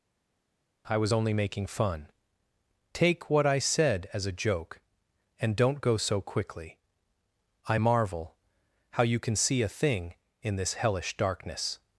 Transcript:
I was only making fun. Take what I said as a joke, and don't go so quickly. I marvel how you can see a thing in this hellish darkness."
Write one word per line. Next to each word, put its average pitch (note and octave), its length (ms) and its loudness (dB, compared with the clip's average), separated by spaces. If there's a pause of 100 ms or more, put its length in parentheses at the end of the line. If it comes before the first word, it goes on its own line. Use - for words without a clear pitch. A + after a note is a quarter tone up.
(880)
I A2 100 2
was G#2+ 160 4
only A2 200 2
making G2+ 360 0
fun. E2 420 -2 (840)
Take E3+ 380 0
what D3 160 4
I C#3 120 2
said B2+ 540 0
as G2+ 140 -4
a F#2+ 60 -4
joke, F2 480 -4 (580)
and A2 160 0
don't C3 260 2
go A#2 160 2
so G#2 240 -2
quickly. - 580 -8 (880)
I A2 120 2
marvel A2 600 0 (560)
how A#2+ 120 2
you A#2 160 2
can A2 160 -2
see B2+ 260 0
a G#2 60 2
thing F#2+ 460 -2 (280)
in G#2 140 -2
this F#2+ 180 -2
hellish - 440 -2
darkness." F#2 600 -4 (200)